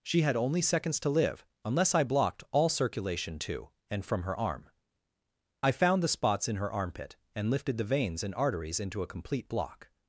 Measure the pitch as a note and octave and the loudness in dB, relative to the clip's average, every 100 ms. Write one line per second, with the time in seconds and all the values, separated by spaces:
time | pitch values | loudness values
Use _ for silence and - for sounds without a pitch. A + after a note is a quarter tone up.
0 | - E3+ D3+ A#2+ B2+ F3 E3 E3 E3 - | 2 2 4 2 2 0 2 0 0 -2
1 | D3 D3 D3 - _ _ G#2+ C#3 F#3 E3+ | 2 2 2 -2 _ _ -2 2 2 2
2 | B2+ C#3 G2 - - C#3+ D#3+ - B2+ - | 2 2 2 -2 -2 2 2 2 0 0
3 | F#2+ F2 - D#2 - C#2+ A1 _ _ G2+ | -2 -4 -4 -6 -6 -6 -8 _ _ -6
4 | - G#2 F2+ F#2 A2 C2+ - _ _ _ | -2 -2 -2 -2 -2 -4 -10 _ _ _
5 | _ _ _ _ _ _ C3+ - F3+ F#3+ | _ _ _ _ _ _ 0 4 4 4
6 | E3+ - A2 G2+ - G#2 G2+ G#2 F2+ - | 2 2 2 2 0 -2 -2 -2 -4 -6
7 | C#2+ - _ A2 G#2+ C#3 - A2+ G#2 C#3 | -12 -14 _ -4 0 0 0 -2 0 0
8 | G#2+ E2 G2+ F#2+ C#3 F2+ D#2+ E2 G2 G2+ | 0 -2 -4 -2 0 0 -4 -4 -4 -4
9 | F2+ F2+ - C3+ - A2+ C#2+ - - _ | -4 -6 -4 -6 -2 -4 -4 -8 -20 _